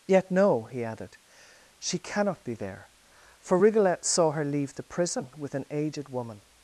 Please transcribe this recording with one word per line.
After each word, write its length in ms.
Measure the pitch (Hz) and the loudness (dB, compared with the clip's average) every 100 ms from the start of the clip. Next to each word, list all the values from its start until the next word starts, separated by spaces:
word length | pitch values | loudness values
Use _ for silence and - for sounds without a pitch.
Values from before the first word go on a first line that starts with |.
| - | 4
Yet, 240 | 190 180 | 2 4
no," 320 | 185 202 131 | 4 4 2
he 200 | 110 131 | -2 -8
added, 340 | 113 110 95 - _ - - - _ _ | -6 -8 -12 -16 _ -20 -20 -20 _ _
"she 180 | - 175 | -6 -6
cannot 440 | - 208 202 170 | -4 -2 -2 -2
be 100 | - | -10
there, 360 | 113 98 98 - _ _ _ - _ | -8 -8 -10 -18 _ _ _ -20 _
for 180 | - 180 | 0 6
Rigolette 480 | 208 220 196 170 | 6 6 2 0
saw 280 | - - 160 | 0 2 2
her 120 | 151 | 2
leave 300 | 143 147 139 | -2 -2 -4
the 80 | - | -8
prison 480 | - - 175 175 127 151 | -10 -4 -2 -4 -10 -12
with 180 | 143 | -8
an 120 | 139 - | -8 -6
aged 380 | 147 151 147 139 | -6 -4 -6 -8
woman. 340 | 123 117 104 _ _ | -8 -10 -16 _ _